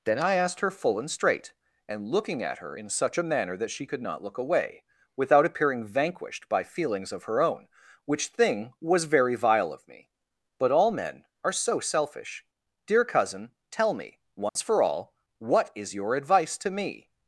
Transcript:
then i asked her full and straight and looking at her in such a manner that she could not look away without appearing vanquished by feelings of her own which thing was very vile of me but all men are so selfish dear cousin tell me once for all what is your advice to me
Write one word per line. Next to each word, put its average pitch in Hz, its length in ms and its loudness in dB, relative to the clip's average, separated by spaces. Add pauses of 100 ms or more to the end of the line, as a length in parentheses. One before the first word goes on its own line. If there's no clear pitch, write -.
then 110 160 0
i 185 160 2
asked 180 260 0
her 190 100 0
full 110 280 0
and 143 100 -8
straight - 440 0 (340)
and 107 220 -8
looking 175 320 -2
at 69 160 -4
her 73 180 -12
in 104 160 -12
such 135 300 0
a 175 40 0
manner 113 340 -2
that 104 140 -4
she - 160 -10
could 127 160 -8
not 85 200 -6
look 101 160 -10
away 135 440 -2 (340)
without 143 280 6
appearing 139 400 0
vanquished 139 640 -4
by 95 140 2
feelings 107 500 -6
of 92 120 -12
her 113 160 0
own - 280 0 (360)
which 147 240 -2
thing 131 520 0
was 165 240 2
very 131 300 4
vile 110 360 4
of - 160 -16
me - 220 -20 (480)
but 127 140 2
all 180 200 6
men 82 360 -6 (180)
are 185 80 0
so 202 260 -2
selfish - 680 -6 (400)
dear 226 180 4
cousin 104 460 0 (200)
tell 220 220 2
me 87 260 -10 (160)
once - 280 -4
for 208 180 2
all 87 320 0 (240)
what 143 380 0
is 98 200 -10
your 101 200 -2
advice 156 440 2
to 196 120 -4
me 190 380 -8 (180)